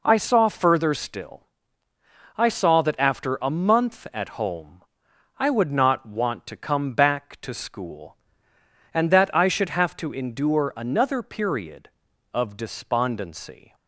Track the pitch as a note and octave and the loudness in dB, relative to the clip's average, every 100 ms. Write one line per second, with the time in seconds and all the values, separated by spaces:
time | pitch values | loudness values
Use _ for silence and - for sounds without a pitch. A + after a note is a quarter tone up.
0 | - A3 - A#3 A3 - F3 E3 D#3 C#3+ | 4 2 4 4 4 4 4 4 2 -2
1 | - G2 F2 - _ _ _ _ _ _ | -6 -10 -12 -16 _ _ _ _ _ _
2 | _ _ - - A#3 - F3+ E3 D3+ C3 | _ _ -18 0 0 2 4 4 2 2
3 | C#3 C3 C3 B2+ C3+ D#3+ F#3+ A3+ B3 - | 0 0 -4 -2 -2 -2 2 2 2 -8
4 | - A2 G2 - G#2 E2+ D2+ F2 _ _ | -12 -8 -8 -4 -4 -4 -12 -20 _ _
5 | _ _ _ _ C4+ B3 D#3+ C#3 C3 C3 | _ _ _ _ 0 2 2 4 4 2
6 | A2+ G#2 A#2+ A2+ - G#2 - D3 C#3+ A#2+ | -4 -2 -2 -2 -10 -14 -4 -2 -2 2
7 | C#3+ C#3+ _ - - A#2 - - F2 D2+ | 2 2 _ -14 -12 -10 -12 -10 -10 -12
8 | D2+ _ _ _ _ _ _ _ _ E3 | -16 _ _ _ _ _ _ _ _ -2
9 | E3 F#3 F#3+ E3+ F#3 - F#3 F3 F3 - | 4 4 4 2 2 0 -2 0 -2 -2
10 | D#3+ A#2+ B2+ A2+ D3 D3+ C#3+ - A#2 E3 | -8 -6 -8 -2 0 2 0 -4 -2 0
11 | C4+ C4 - - G#3 C3+ E2 C#2+ - _ | 0 -2 -8 -6 -4 -4 -6 -16 -20 _
12 | _ _ _ A#2 A#2 G2+ A2+ - - A#2 | _ _ _ -4 -4 -6 -10 -10 -2 0
13 | B2 A2 F2+ D#2 - C2+ - _ | 0 -2 -8 -10 -16 -18 -20 _